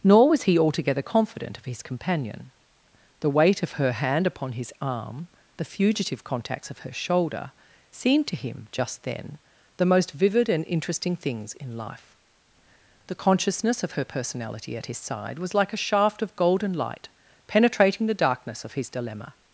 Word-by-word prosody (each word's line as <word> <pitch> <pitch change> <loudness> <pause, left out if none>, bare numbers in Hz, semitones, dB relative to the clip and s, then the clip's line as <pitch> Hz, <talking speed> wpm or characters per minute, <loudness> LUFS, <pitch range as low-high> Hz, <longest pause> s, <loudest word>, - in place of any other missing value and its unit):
Nor 220 +9 +10
was 315 - +4
he 185 -4 +5
altogether 145 -3 +2
confident 225 +5 -1
of - - -22
his 125 -3 -8
companion. 125 - -5 0.7
The 150 - +1
weight 160 +7 +5
of 170 - -3
her 135 -5 +1
hand 145 +7 +1
upon 135 -8 -3
his 120 -1 -7
arm, 125 +4 -6 0.3
the 165 - -4
fugitive 200 +5 0
contacts 125 -4 -6
of - - -13
her - - -11
shoulder, 175 -3 -1 0.4
seemed 285 +4 +2
to - - -3
him, - - -9
just - - -4
then, - - -8 0.4
the 180 - +3
most 185 0 +4
vivid 205 +10 +3
and 160 -6 +1
interesting 175 +1 -2
things 115 - -6
in 125 -5 -12
life; 110 -1 -12 0.9
the 185 - -8
consciousness 200 +5 +2
of - - -3
her 140 -3 -3
personality 120 -4 -6
at - - -9
his - - -7
side - - -7
was 180 +2 -6
like 200 0 +2
a 220 - -1
shaft 210 0 +3
of 215 -1 -3
golden 185 +3 +3
light 155 -4 -5 0.4
penetrating 210 -1 +5
the 220 - +1
darkness 125 - -1
of - - -13
his 135 -3 -3
dilemma. 115 -4 -9
175 Hz, 170 wpm, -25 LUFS, 130-200 Hz, 0.9 s, Nor